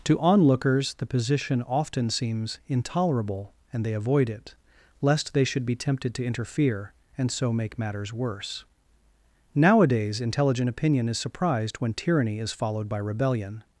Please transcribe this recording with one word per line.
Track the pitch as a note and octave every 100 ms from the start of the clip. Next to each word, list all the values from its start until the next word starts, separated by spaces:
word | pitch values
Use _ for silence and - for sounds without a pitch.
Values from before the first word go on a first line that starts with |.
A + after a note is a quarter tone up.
To | - D3+
onlookers | D#3+ G#3 D3 C3 C#3 C3 C3+
the | -
position | B2 B2+ A#2 C#3+ - B2+
often | A#2+ C3 D#3 C3+ A#2
seems | - A#2 A2 A2 - -
intolerable, | C3 - F3 F3+ B2+ G#2 G2 G2+ _ _
and | A#2+
they | A2
avoid | G#2+ A2 C#3+ A#2+
it, | G#2 - - _ _ _ _
lest | C#3 D3+ -
they | D3
should | C3 C#3
be | A#2+
tempted | A#2+ - C3+ B2
to | A2+
interfere | B2 A#2 A2+ - C#3+ G2+ G2+ _ _ -
and | B2+
so | - B2
make | A2+ A2 -
matters | G#2+ G2+ G#2
worse. | A2+ B2+ G2 - - - _ _ _ _ _ _ _ _
Nowadays, | D3 E3 A3+ D#3+ A#2 G#2 G#2
intelligent | A#2 A2+ C#3+ B2 B2
opinion | A2+ D#3 C#3 A#2
is | A2+
surprised | - - F3+ A#2+ A2 -
when | A#2
tyranny | A2 - E3 A2+ G#2+
is | A2
followed | - A2+ G#2+ G#2+
by | G#2+
rebellion. | G#2 A2 C3+ B2 G2 A2 _ _